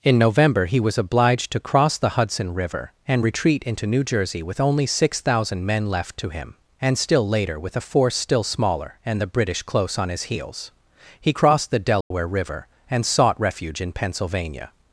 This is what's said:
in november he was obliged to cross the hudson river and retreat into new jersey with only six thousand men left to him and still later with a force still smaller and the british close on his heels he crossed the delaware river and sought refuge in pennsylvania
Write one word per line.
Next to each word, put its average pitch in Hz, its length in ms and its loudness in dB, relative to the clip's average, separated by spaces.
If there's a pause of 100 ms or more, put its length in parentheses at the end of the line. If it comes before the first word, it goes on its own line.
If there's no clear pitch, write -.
in 131 140 6
november 113 480 4
he 123 140 0
was 110 180 0
obliged 120 540 2
to - 80 -4
cross 143 400 2
the - 180 0
hudson 101 380 -2
river - 360 -4 (160)
and 127 140 2
retreat 131 440 2
into 113 200 -4
new 120 180 2
jersey 98 380 -2
with 82 180 -6
only 143 280 2
six - 340 0
thousand 110 420 0
men 107 280 0
left 87 260 -4
to 98 120 -6
him 78 280 -12 (240)
and 131 160 2
still 127 300 2
later 101 320 -2
with 92 180 -6
a - 40 -2
force 127 340 0
still 123 280 0
smaller 92 640 -2
and 110 160 -2
the 101 60 -2
british 92 340 -2
close - 380 -2
on 92 100 -2
his 87 140 -6
heels - 480 -10 (480)
he 156 140 0
crossed 151 400 2
the 123 80 0
delaware 92 500 -2
river 90 380 -6 (220)
and 120 160 -2
sought 120 360 2
refuge 85 400 -4
in 90 100 -4
pennsylvania 87 800 -6 (220)